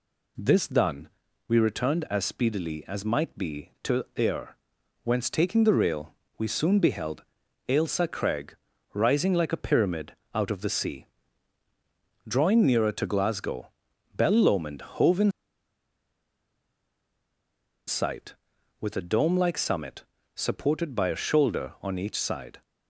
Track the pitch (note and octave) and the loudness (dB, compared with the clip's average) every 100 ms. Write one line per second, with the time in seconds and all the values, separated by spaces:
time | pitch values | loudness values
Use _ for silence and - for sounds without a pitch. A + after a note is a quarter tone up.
0 | _ _ _ - G#2 F#3 - B2+ F2+ C#2+ | _ _ _ -4 2 2 4 2 2 -2
1 | - _ _ _ - A#2 A2 - B2+ E3+ | -14 _ _ _ 0 2 2 0 -2 -2
2 | - G2+ - - A#2 G#2 E2 D#2 - G2 | -2 -4 -4 -2 -2 0 -4 -6 -6 -6
3 | G#2+ A#2+ E3 - F2 D2 - _ - B2+ | -2 -2 -2 -4 -6 -6 -12 _ -2 -2
4 | - - A2+ D#2+ B1 - _ _ _ _ | -2 -2 0 0 -8 -18 _ _ _ _
5 | A#2 B2 - - F3+ A3+ A3 C#3 F#2 D2+ | -2 -2 0 0 0 2 4 4 2 0
6 | D#2 _ _ - A2 - E3 G3+ E3 G#2 | -8 _ _ -6 -6 -2 0 2 2 0
7 | D#2 D#2 _ _ _ _ - C#3 E3 - | -6 -8 _ _ _ _ -2 0 0 -2
8 | E3+ - G2+ D2 C#2+ - _ _ _ G2+ | -2 -2 -2 -2 -8 -20 _ _ _ 0
9 | A2+ C#3+ F3+ F3 E3 D#3+ - C#3 G2 E2 | 2 2 2 2 0 -4 2 2 4 -2
10 | D2+ - _ G#2+ G2+ F#2+ G2+ - F#2 C#2 | -8 -16 _ -4 -2 -2 -2 -2 -4 -6
11 | - _ _ _ _ _ _ _ _ _ | -16 _ _ _ _ _ _ _ _ _
12 | _ _ A2+ A2+ E3 A3+ E3 A#2+ G#2+ G#2 | _ _ -4 0 4 4 4 4 2 0
13 | F#2 G2+ G2+ G#2+ - B1+ - _ _ _ | -2 0 0 -2 -6 -6 -10 _ _ _
14 | _ - A#2+ A3 E3+ G2 D#2 C#2+ - - | _ 0 2 4 4 2 -2 -8 -14 2
15 | C#3+ F3+ G#3 - _ _ _ _ _ _ | 2 4 2 0 _ _ _ _ _ _
16 | _ _ _ _ _ _ _ _ _ _ | _ _ _ _ _ _ _ _ _ _
17 | _ _ _ _ _ _ _ _ - - | _ _ _ _ _ _ _ _ -8 -4
18 | D2+ B1+ - - _ _ _ _ G#2+ G2 | -4 -4 -14 -20 _ _ _ _ -6 -4
19 | F2 A2 D#3 F3+ F3+ - - E2+ C#2 - | 0 2 2 2 0 -2 -2 -2 -4 -14
20 | _ _ _ - - G#2+ C#3+ D3+ E3 A2 | _ _ _ -6 -6 -2 -2 0 -2 0
21 | F#2 E2 - C#3+ C3+ E2 C2 - G2 F#2+ | 0 -2 0 2 2 0 -6 -8 -4 -4
22 | F#2 - - D2 B1 - _ _ | -4 -6 -6 -6 -8 -18 _ _